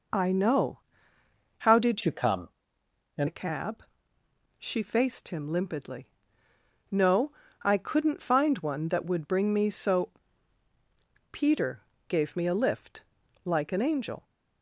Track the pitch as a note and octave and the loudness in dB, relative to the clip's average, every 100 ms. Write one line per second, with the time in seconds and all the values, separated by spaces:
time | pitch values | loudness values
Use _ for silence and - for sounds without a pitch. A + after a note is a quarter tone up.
0 | _ G#3 F#3 F#3+ G3+ C4+ C3 - _ _ | _ 0 2 2 2 2 0 -4 _ _
1 | _ _ _ _ _ _ - A3+ A#3+ A#3 | _ _ _ _ _ _ 4 6 4 0
2 | - - A#2 F#2+ E2+ _ _ _ _ _ | -2 0 0 0 -6 _ _ _ _ _
3 | _ - D3 - F3+ D3 E3+ A3 - _ | _ -4 -4 -2 -6 -4 -6 -8 -18 _
4 | _ _ _ _ _ _ - A3+ G#3 A3+ | _ _ _ _ _ _ -6 -6 -2 0
5 | B3+ - - D#3+ D3 E3+ F#3 D3 - C3 | 0 -4 -8 -8 -2 -2 -2 -6 -8 -14
6 | C3+ _ _ _ _ _ _ _ _ G3 | -14 _ _ _ _ _ _ _ _ 2
7 | F#3 F#3+ D4 - - _ G3+ G3+ - D4+ | 4 4 2 -6 -20 _ 0 0 2 0
8 | D4+ C#4+ - B3+ D4+ A3 D3+ C#3 D#3+ F3 | 0 -4 0 2 2 0 -2 -4 -2 -2
9 | E3 F3 D3+ F#3 G#3 G#3 G#3 - - F#3 | -2 -4 0 0 2 0 0 -2 0 0
10 | F3+ _ _ _ _ _ _ _ _ _ | 0 _ _ _ _ _ _ _ _ _
11 | _ _ _ - D4 D#4 C3+ B2+ _ _ | _ _ _ -2 0 2 0 -4 _ _
12 | _ E3+ D3+ F3 F3 F#3 A#3+ A2 - - | _ -2 0 -2 -2 0 0 -2 -10 -20
13 | _ _ _ _ F3+ E3 D3+ F#3 C4+ D4 | _ _ _ _ -2 -2 -2 -2 -2 -2
14 | G#3+ - _ _ _ _ | -6 -10 _ _ _ _